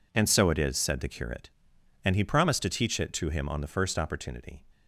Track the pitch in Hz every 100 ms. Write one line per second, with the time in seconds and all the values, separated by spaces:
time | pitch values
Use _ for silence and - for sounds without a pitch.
0 | _ 113 104 - 95 78 71 65 - 69
1 | 69 - 58 60 - _ _ _ _ _
2 | 101 95 101 147 175 127 95 - 117 -
3 | 90 - 80 73 71 73 73 - 95 -
4 | 78 76 - 60 73 73 - _